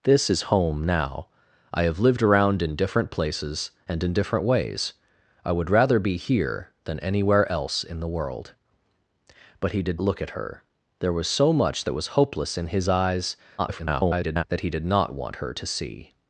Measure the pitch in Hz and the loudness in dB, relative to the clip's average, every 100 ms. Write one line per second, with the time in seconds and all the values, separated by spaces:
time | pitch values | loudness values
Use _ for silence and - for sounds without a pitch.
0 | - 139 - 90 - 101 85 76 82 87 | 6 4 4 0 2 2 2 0 0 0
1 | 69 67 - _ _ _ _ - 85 82 | -2 -6 -14 _ _ _ _ 0 0 4
2 | 120 120 110 101 101 98 82 76 95 117 | 2 4 6 6 6 2 -2 -2 0 0
3 | 98 - 78 - 76 78 - _ - 82 | -2 -2 -4 -4 -6 -8 -10 _ -6 -2
4 | 90 87 82 98 101 127 60 50 - - | 0 0 0 -2 2 0 0 -6 -8 -10
5 | _ _ _ _ - 87 85 104 131 117 | _ _ _ _ -4 -2 4 4 6 4
6 | 95 90 - 120 71 53 - _ - 76 | 2 -4 0 0 0 -4 -12 _ -8 -6
7 | 90 101 101 101 - 82 67 - - 82 | -2 0 4 4 4 -2 -4 -6 -6 -6
8 | 82 85 71 58 - _ _ _ _ _ | -4 -4 -4 -8 -12 _ _ _ _ _
9 | _ _ _ - - _ 90 101 92 82 | _ _ _ -20 -20 _ -2 0 -2 0
10 | 95 - 78 - 52 - _ _ _ _ | -2 -2 -6 -8 -10 -12 _ _ _ _
11 | 90 85 85 - 147 156 90 65 - 69 | -2 0 -2 2 2 4 2 0 -4 -4
12 | - - 143 - 71 - 85 101 92 92 | -2 2 2 0 -4 -6 -2 0 2 2
13 | 92 92 90 - _ - 95 - 80 104 | 2 -2 -4 -10 _ -6 -4 -4 -2 0
14 | 92 87 82 80 80 87 90 78 85 101 | 2 2 0 -2 -2 -4 -2 -4 0 0
15 | 87 69 58 50 62 - - - 69 53 | 0 -4 -8 -8 -8 -8 -8 -8 -8 -12
16 | - _ | -18 _